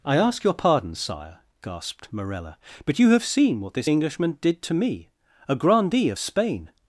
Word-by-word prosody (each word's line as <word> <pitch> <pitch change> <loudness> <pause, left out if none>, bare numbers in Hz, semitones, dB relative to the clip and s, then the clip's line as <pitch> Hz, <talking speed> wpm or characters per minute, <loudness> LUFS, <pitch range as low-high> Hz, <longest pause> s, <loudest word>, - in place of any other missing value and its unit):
"I 140 0 +2
ask 235 +6 +2
your 200 -4 +2
pardon, 145 - +1
Sire," 80 +2 -8 0.2
gasped - - -10
Morella, 95 -6 -9 0.3
"but 150 - -1
you 240 -1 +7
have 235 0 +5
seen 280 - +2
what 100 -1 -11
this 130 +4 -1
Englishman 155 +1 0
did 170 +1 0
to 165 - -4
me, 165 - -2 0.4
a 135 - 0
grandee 215 - +3
of - - -7
Spain." 195 - -3
155 Hz, 185 wpm, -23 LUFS, -, 0.4 s, you